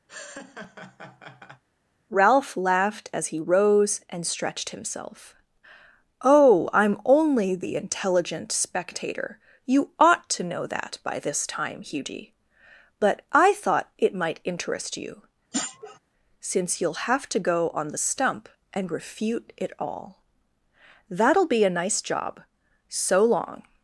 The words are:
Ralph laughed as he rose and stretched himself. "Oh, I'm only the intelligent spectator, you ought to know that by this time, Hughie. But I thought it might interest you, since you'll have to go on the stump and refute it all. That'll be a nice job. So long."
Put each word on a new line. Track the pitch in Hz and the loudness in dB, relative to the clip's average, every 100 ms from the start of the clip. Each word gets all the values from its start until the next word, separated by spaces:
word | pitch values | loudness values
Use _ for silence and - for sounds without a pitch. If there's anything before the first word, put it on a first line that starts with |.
| _ - - 277 190 233 202 - 190 _ 160 _ - - - - _ _ _ _ _ | _ -18 -16 -16 -16 -16 -18 -18 -20 _ -20 _ -20 -20 -20 -20 _ _ _ _ _
Ralph | 196 196 269 277 - | 4 6 6 2 -4
laughed | 185 185 202 214 - | 0 2 0 -4 -8
as | 165 160 | -6 -6
he | 160 | -6
rose | 160 185 208 208 208 - - | 2 4 6 4 2 -2 -8
and | 175 165 | -8 -6
stretched | - 170 - - | -4 -6 -6 -10
himself. | - - - - - - _ _ _ - - - _ _ _ | -10 -10 -10 -12 -16 -20 _ _ _ -20 -20 -20 _ _ _
"Oh, | 254 294 277 185 - | 6 8 10 8 4
I'm | - 208 202 - | 2 4 2 4
only | 285 311 262 190 | 4 6 2 0
the | 185 - - | -2 -4 -6
intelligent | 190 - 196 180 170 160 - | -6 -4 2 2 0 -8 -6
spectator, | - - 185 175 - - - - - _ _ | -4 -4 -6 -8 -10 -8 -8 -10 -12 _ _
you | - 269 - - | 2 2 2 4
ought | 320 - _ | 6 6 _
to | - | -6
know | 180 139 143 | -4 -6 -6
that | - - - | -6 -8 -8
by | - - | -8 -6
this | 147 143 - | -4 -4 -6
time, | - 151 - | -6 -6 -8
Hughie. | - 147 127 - - _ _ _ - - _ _ | -8 -8 -8 -12 -14 _ _ _ -20 -20 _ _
But | 202 - _ | 0 0 _
I | 285 370 | 2 2
thought | 403 - 151 - _ | 2 -2 -2 -4 _
it | - | -2
might | 190 165 - | -2 -6 -6
interest | - 175 - - - - | -8 -8 -8 -8 -8 -10
you, | - 202 _ _ _ - - - - - _ _ _ _ | -12 -16 _ _ _ -8 -8 -12 -20 -20 _ _ _ _
since | - 196 180 - | -4 -2 -2 -2
you'll | 170 160 - | -2 -4 -2
have | 269 - | -2 -2
to | - | -2
go | 180 170 170 | 0 0 0
on | 156 151 | -2 -6
the | 147 | -6
stump | - - 254 190 - _ _ | -6 -2 -2 -4 -14 _ _
and | 196 185 | -8 -6
refute | 151 - - 220 233 - | -8 -10 -6 -4 -4 -10
it | - 185 - | -10 -10 -6
all. | - - - - _ _ _ _ _ _ - _ _ | -8 -8 -14 -20 _ _ _ _ _ _ -20 _ _
That'll | 180 233 349 359 | 2 4 4 4
be | 233 | 2
a | 196 175 | 2 0
nice | 185 - | -2 -4
job. | - - - - _ _ _ _ _ | -4 -6 -6 -12 _ _ _ _ _
So | - - 190 | -6 2 4
long." | 226 180 - - _ _ | 4 2 -2 -12 _ _